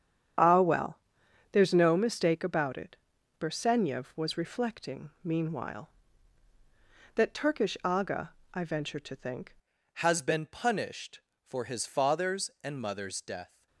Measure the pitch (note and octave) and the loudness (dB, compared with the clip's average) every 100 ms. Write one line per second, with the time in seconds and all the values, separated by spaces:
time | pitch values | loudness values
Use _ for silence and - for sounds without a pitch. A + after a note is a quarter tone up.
0 | _ _ _ - E3+ F3 F3+ D3 - - | _ _ _ 4 6 8 6 2 -2 -10
1 | _ _ _ _ _ G#3 F#3+ F3 E3+ E3+ | _ _ _ _ _ 2 6 6 6 4
2 | A3+ - E3+ E3 F3+ E3 C#3+ - - - | 0 2 0 2 0 -2 -2 -6 -12 -18
3 | _ _ _ _ D#3+ - A#3 A#3+ F3 B2 | _ _ _ _ -8 -2 0 2 2 -2
4 | C3+ - D#3 - E3 - A#3+ - - C3+ | -6 -6 -4 -4 -6 -4 -4 -4 -12 -12
5 | D3 _ F3 D#3+ D#3+ D3+ - - - _ | -14 _ -4 -2 -2 -4 -6 -10 -16 _
6 | _ _ _ _ _ _ _ _ _ _ | _ _ _ _ _ _ _ _ _ _
7 | - - A3 - D4 D4+ G3+ - F3+ F#3 | -8 0 0 2 -2 0 -2 -2 0 0
8 | G3+ D3 D#3+ - _ F#3 E3 D3+ D3 D3 | 0 -4 -6 -16 _ -8 -4 -4 -4 -8
9 | - C3+ B2+ B2+ - _ _ _ _ - | -10 -10 -8 -10 -12 _ _ _ _ 0
10 | E3+ E3+ C3+ D#3 D#3 - A#3+ G3 G#2+ - | 2 2 0 -2 -4 -2 0 0 -4 -8
11 | - - _ _ _ C3 A2+ A#2+ - - | -16 -18 _ _ _ -6 -6 -6 -4 2
12 | C3+ D#3+ F#3 G3 - _ C#3+ C#3+ G#2+ G2 | 2 2 0 -2 -6 _ -10 -6 -6 -6
13 | G2 - - F#2 F2 _ _ _ | -6 -8 -8 -12 -12 _ _ _